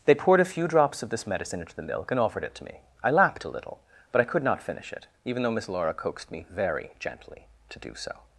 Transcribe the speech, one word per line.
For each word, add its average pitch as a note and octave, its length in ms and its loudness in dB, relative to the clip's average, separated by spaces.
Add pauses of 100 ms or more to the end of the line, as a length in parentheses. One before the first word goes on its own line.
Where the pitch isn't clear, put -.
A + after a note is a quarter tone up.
They D3 100 10
poured F#3 240 6
a F3+ 60 6
few E3+ 220 -4
drops D#3 360 4
of A2 60 -8
this A2+ 180 -6
medicine F#2 320 -4
into - 160 -12
the D#2 80 -8
milk - 260 -6
and B2+ 100 0
offered G#2 240 0
it - 120 -10
to - 80 -14
me. - 180 -16 (220)
I B2 60 4
lapped E3 340 4
a D2+ 60 -6
little, - 300 -10 (320)
but A#2+ 100 6
I A#2 80 0
could D#3 140 0
not B2 180 0
finish - 300 -10
it, - 160 -14 (180)
even B2 160 -2
though A#2 100 0
Miss A2 160 -4
Laura F2 260 -2
coaxed - 380 -8
me E2 220 -12
very F2 440 -2
gently - 500 -12 (200)
to - 120 -18
do A1+ 160 -12
so. - 240 -12 (180)